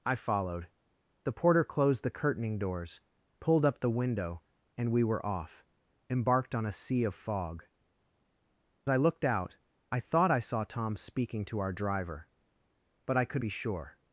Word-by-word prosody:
I 130 Hz, -, +3 dB
followed, 95 Hz, -7 st, -2 dB, 0.6 s
the -, -, -1 dB
porter 170 Hz, -1 st, +6 dB
closed 140 Hz, -6 st, +2 dB
the 125 Hz, -, +1 dB
curtaining 115 Hz, -5 st, -1 dB
doors, 90 Hz, -4 st, -5 dB, 0.4 s
pulled 160 Hz, -1 st, +4 dB
up 145 Hz, -4 st, +4 dB
the 125 Hz, -, +1 dB
window, 115 Hz, -8 st, -1 dB, 0.4 s
and 120 Hz, -1 st, 0 dB
we 120 Hz, 0 st, +5 dB
were 110 Hz, -1 st, 0 dB
off, 90 Hz, -5 st, -5 dB, 0.5 s
embarked 125 Hz, +1 st, +2 dB
on 110 Hz, -2 st, -1 dB
a 105 Hz, -, -2 dB
sea 125 Hz, +5 st, 0 dB
of 105 Hz, -4 st, 0 dB
fog. 90 Hz, -6 st, -5 dB, 1.2 s
I 135 Hz, -, +5 dB
looked 160 Hz, +5 st, +3 dB
out, 100 Hz, -7 st, 0 dB, 0.3 s
I 125 Hz, -, +1 dB
thought 165 Hz, +9 st, +4 dB
I 130 Hz, -, +5 dB
saw 115 Hz, -1 st, -1 dB
Tom 110 Hz, 0 st, -4 dB
speaking 110 Hz, +3 st, -3 dB
to 110 Hz, +1 st, -5 dB
our 95 Hz, -1 st, -1 dB
driver, 90 Hz, -5 st, -3 dB, 0.8 s
but 130 Hz, -, 0 dB
I 125 Hz, -1 st, +4 dB
could 135 Hz, +1 st, -3 dB
be 110 Hz, -, -2 dB
sure. 100 Hz, -, -5 dB
115 Hz, 165 wpm, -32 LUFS, 100-125 Hz, 1.2 s, porter